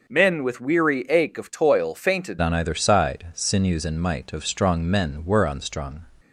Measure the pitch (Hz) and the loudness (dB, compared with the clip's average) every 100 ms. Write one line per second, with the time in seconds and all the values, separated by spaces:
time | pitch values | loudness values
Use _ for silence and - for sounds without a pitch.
0 | _ 135 190 165 127 123 123 170 160 135 | _ 4 4 4 -4 -4 0 2 2 0
1 | - 165 151 - 101 - 156 107 82 92 | 2 2 2 -6 -14 0 4 4 0 -2
2 | 190 92 92 87 85 85 82 76 - 101 | -2 -2 -6 -2 0 0 -2 -2 4 4
3 | 73 69 82 - - 101 95 82 80 80 | 4 -4 -12 -6 -2 2 2 0 -2 -2
4 | 87 69 - 80 - - 95 85 82 101 | -2 -4 -6 -8 -8 0 2 2 0 0
5 | 82 71 80 107 82 69 - 78 69 76 | -2 -6 0 2 2 -2 -8 -8 -8 -12
6 | - - _ | -18 -20 _